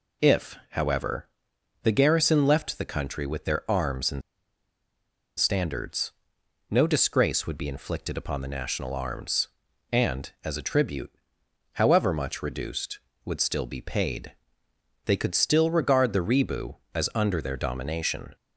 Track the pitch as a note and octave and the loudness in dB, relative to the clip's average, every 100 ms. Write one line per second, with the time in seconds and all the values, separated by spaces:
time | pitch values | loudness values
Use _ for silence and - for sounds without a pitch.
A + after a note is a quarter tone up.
0 | _ _ D3+ E2 - - _ - D2+ C#2 | _ _ 4 4 0 -18 _ -2 0 0
1 | - B1+ - _ _ _ _ _ A2+ G#2+ | 0 -4 -8 _ _ _ _ _ 2 4
2 | C#3+ D#3+ - D#3 C#3 C#3+ - - - - | 4 4 4 4 4 2 0 -8 -6 -4
3 | C#2 - C#2+ D2+ - D#2 - G2 D2+ C2 | -4 -4 -4 -2 -2 -2 0 0 0 -2
4 | - C#2+ - _ _ _ _ _ _ _ | -4 -4 -8 _ _ _ _ _ _ _
5 | _ _ _ - - G2 F2 B1 G#1+ - | _ _ _ -4 0 0 0 -4 -6 -6
6 | - _ _ _ _ _ _ A2+ D#3+ - | -8 _ _ _ _ _ _ 2 2 2
7 | - C3+ F#2+ C#2+ - D2 C#2+ C2+ - E2 | 2 4 2 2 -4 -4 -4 -6 -4 -4
8 | - D2 D2+ C#2+ C2+ C#2 C2 - C2 C2+ | -4 -6 -4 -4 -4 -6 -4 -4 -4 -4
9 | C2 A1 - - - _ _ _ _ A#2+ | -4 -6 -4 -4 -4 _ _ _ _ 0
10 | G#2+ C2 - _ - D2+ - D3 D3+ C#2 | 2 -2 -8 _ -6 -6 -2 0 0 -4
11 | B1 _ _ _ _ _ _ - A2+ F3 | -8 _ _ _ _ _ _ 2 4 6
12 | A#2 D#2 C#2 - D2 C2+ A#1 A1+ - - | 4 0 -2 -4 -6 -4 -6 -6 -8 -12
13 | _ _ - D#2+ - D#2 B1 C2 - G#2 | _ _ -8 -4 -2 -2 -4 -6 -4 -2
14 | E2+ A#1 - _ _ _ _ _ _ _ | -2 -4 -10 _ _ _ _ _ _ _
15 | - G2+ G2+ - - D#3 D#3+ E3+ C#3 C3 | -2 0 0 -2 2 2 4 2 2 2
16 | B2+ F#2+ F2 C3 G2+ B1 A1+ - _ D#2+ | 4 0 2 2 2 -2 -6 -10 _ -4
17 | D#2 A2+ G#2+ F2 C2+ C2+ C#2 B1+ C#2 E2 | -2 0 0 0 -2 -4 -2 -2 -4 -2
18 | - A1+ G1+ - _ | -4 -6 -10 -20 _